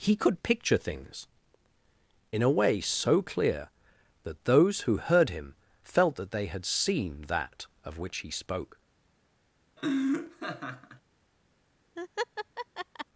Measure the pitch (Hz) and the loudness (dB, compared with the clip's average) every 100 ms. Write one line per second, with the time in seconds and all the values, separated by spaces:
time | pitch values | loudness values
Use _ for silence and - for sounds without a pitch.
0 | - 208 247 180 - 233 - 117 - 71 | 2 4 2 0 0 0 2 2 0 -8
1 | 69 - - _ _ _ _ _ _ _ | -12 -16 -18 _ _ _ _ _ _ _
2 | _ _ _ 107 123 165 208 104 - - | _ _ _ 2 4 4 4 2 -2 -2
3 | 120 170 - - 143 76 69 _ _ _ | 2 2 2 0 0 0 -8 _ _ _
4 | _ _ - 78 - 131 185 196 - 104 | _ _ -14 -6 4 6 6 2 0 -2
5 | - 175 135 82 71 - _ _ - - | 4 4 4 0 -12 -20 _ _ -2 2
6 | 180 135 98 107 98 95 - - - 185 | 2 0 -6 -4 -4 -6 -6 -2 0 0
7 | 87 73 76 85 65 - - _ - 78 | -2 -8 -4 -4 -4 -12 -18 _ -12 -8
8 | 90 - 80 - - 92 - - _ _ | -8 -8 -10 -12 -6 -6 -6 -16 _ _
9 | _ _ _ _ _ _ _ _ 160 135 | _ _ _ _ _ _ _ _ -2 0
10 | 269 320 339 - 196 147 131 131 - - | 0 -2 -4 -12 -10 -10 -12 -12 -20 -20
11 | _ _ _ _ _ _ _ _ _ 339 | _ _ _ _ _ _ _ _ _ -14
12 | 359 - 480 - - - 480 - 370 - | -10 -6 -6 -8 -12 -12 -12 -12 -14 -14
13 | - | -16